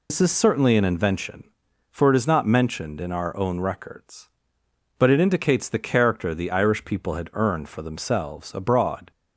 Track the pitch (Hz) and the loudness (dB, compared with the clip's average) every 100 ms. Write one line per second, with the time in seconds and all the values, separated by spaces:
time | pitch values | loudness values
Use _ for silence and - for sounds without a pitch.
0 | _ - 180 - 226 139 135 110 95 85 | _ 0 0 4 2 4 4 4 2 0
1 | 101 95 - - - _ _ _ _ - | 0 0 -6 -14 -20 _ _ _ _ 2
2 | 143 131 117 156 107 123 123 - 78 76 | 4 4 2 0 2 2 2 -4 -10 -8
3 | 87 87 87 - 95 90 92 92 - - | -6 -4 -4 -2 -2 0 -2 -4 -12 -18
4 | _ - - _ _ _ _ _ _ _ | _ -20 -20 _ _ _ _ _ _ _
5 | 127 139 185 180 - 131 - 110 - 127 | 4 4 2 0 0 -2 -2 -8 -2 2
6 | 120 110 87 80 87 92 104 107 - 101 | 2 0 -6 -4 -2 2 2 0 -4 -6
7 | 90 80 82 98 107 82 71 - 80 80 | -4 -6 -6 -2 -2 -2 -6 -10 -10 -10
8 | - 113 76 73 - - 98 123 92 - | -4 -4 -4 -12 -12 -8 0 0 0 -4
9 | - _ _ | -14 _ _